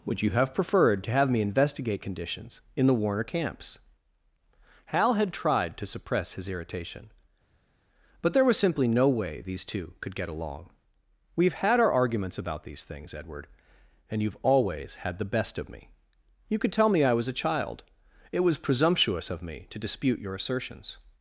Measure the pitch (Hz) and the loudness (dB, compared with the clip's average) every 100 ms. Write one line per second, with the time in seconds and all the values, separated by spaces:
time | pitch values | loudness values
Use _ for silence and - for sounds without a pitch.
0 | - 104 107 101 139 - 175 196 135 101 | -4 -2 0 2 2 0 2 6 6 4
1 | 101 127 139 120 104 104 147 - 117 101 | 0 2 2 2 2 2 2 0 -4 -4
2 | 104 90 85 - 117 - _ - 131 123 | -4 -6 -6 -8 -10 -16 _ 2 4 4
3 | 104 101 113 165 139 - - - _ _ | 0 -2 -2 -4 -4 -6 -12 -12 _ _
4 | _ _ _ _ _ _ _ - - 160 | _ _ _ _ _ _ _ -20 -4 0
5 | 226 208 208 - 160 127 87 - 101 98 | 2 2 0 0 2 2 0 -4 -6 -8
6 | - 113 87 - 92 92 82 90 85 - | -2 -2 -2 -8 -6 -6 -6 -8 -8 -12
7 | 110 _ _ _ _ _ _ _ _ _ | -18 _ _ _ _ _ _ _ _ _
8 | _ _ 170 269 262 220 190 147 123 117 | _ _ 2 4 4 6 2 4 4 6
9 | 139 120 90 69 90 92 - 101 80 - | 4 4 -2 -6 -6 -6 -6 -6 -8 -10
10 | - 95 90 78 80 71 92 _ _ _ | -10 -6 -6 -6 -6 -8 -14 _ _ _
11 | _ _ _ - 175 - 196 240 226 127 | _ _ _ 2 2 2 2 4 4 4
12 | 127 113 92 - 87 78 - 76 - 73 | 2 0 -2 -4 -6 -8 -8 -12 -10 -12
13 | 73 76 73 73 71 - _ _ _ _ | -10 -12 -10 -12 -14 -20 _ _ _ _
14 | _ 110 107 - 131 135 104 76 67 - | _ -4 -2 -2 2 4 2 -4 -8 -8
15 | 92 90 101 113 101 - - 55 - _ | -6 -6 -2 -2 -2 -6 -10 -14 -20 _
16 | _ _ _ _ _ 214 214 - 220 180 | _ _ _ _ _ -2 0 2 4 6
17 | 135 117 117 127 160 156 - - _ _ | 4 4 0 -2 -2 -2 -4 -8 _ _
18 | _ _ - 175 180 151 - 123 160 175 | _ _ -8 0 2 2 0 2 4 4
19 | - 87 - 85 82 73 - 107 107 - | 2 0 -4 -6 -8 -10 -12 -8 -6 -2
20 | 135 120 98 95 - 131 - - - - | 0 0 -4 -6 -4 -4 -6 -10 -12 -14
21 | - _ | -20 _